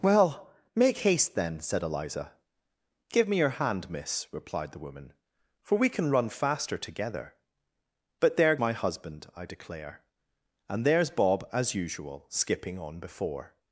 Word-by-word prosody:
"Well, 195 -6 +5 0.2
make 250 +1 +4
haste, 185 -6 +4
then," 80 -2 -2
said 80 +3 -2
Eliza. 75 -2 -5 0.8
"Give 235 -2 +4
me 205 -1 +1
your 145 -3 +2
hand, 105 - -2
miss," - - -4
replied - - -7
the - - -15
woman; 70 -1 -14 0.5
"for 205 - +2
we 255 +3 +4
can 185 -10 -1
run 125 -4 +3
faster 145 +6 -2
together. - - -7 0.8
But - - +4
there 155 -1 +6
my 115 -1 +1
husband, 85 -7 -6
I - - -11
declare; 75 -4 -13 0.7
and 110 +4 -3
there's 160 +2 +5
Bob, 95 - +2
as 125 -1 0
usual, 75 -6 -7
skipping 90 0 -1
on 80 -1 -11
before." - - -8
115 Hz, 150 wpm, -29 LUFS, -, 0.8 s, there